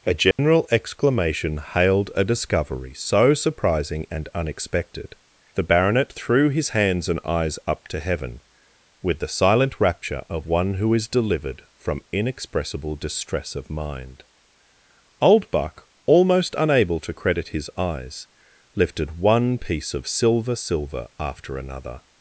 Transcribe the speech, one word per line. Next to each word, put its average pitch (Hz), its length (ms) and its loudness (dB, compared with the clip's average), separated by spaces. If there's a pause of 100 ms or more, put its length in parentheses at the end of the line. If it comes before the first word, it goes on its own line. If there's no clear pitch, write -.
A 92 120 0
general 160 560 2
exclamation 87 880 0
hailed 95 560 2
a 98 80 2
discovery 73 720 -2
so 123 400 4
surprising 80 720 -2
and 78 240 -6
unexpected. - 840 -6 (400)
The 92 80 0
Baronet 95 500 2
threw 139 360 2
his 143 200 -2
hands 92 400 0
and 82 160 0
eyes 82 420 -2
up - 220 -4
to 78 100 -6
heaven, 69 400 -4 (640)
with 85 180 -2
the - 80 -4
silent 117 540 2
rapture 82 480 0
of 80 180 -6
one 87 300 0
who 110 180 2
is 113 140 0
delivered 85 560 -2 (120)
from 71 360 -4
inexpressible 78 840 -4
distress - 600 -6
of 67 160 -10
mind. 67 520 -8 (960)
Oldbuck, 143 680 2 (180)
almost 180 540 4
unable 120 400 2
to - 140 -8
credit 87 340 -2
his 76 280 -6
eyes, 73 520 -6 (480)
lifted 80 420 0
one 120 400 4
piece - 380 -4
of 65 120 -6
silver 117 480 0
silver 71 520 -6 (120)
after 69 380 -8
another. 65 440 -12 (200)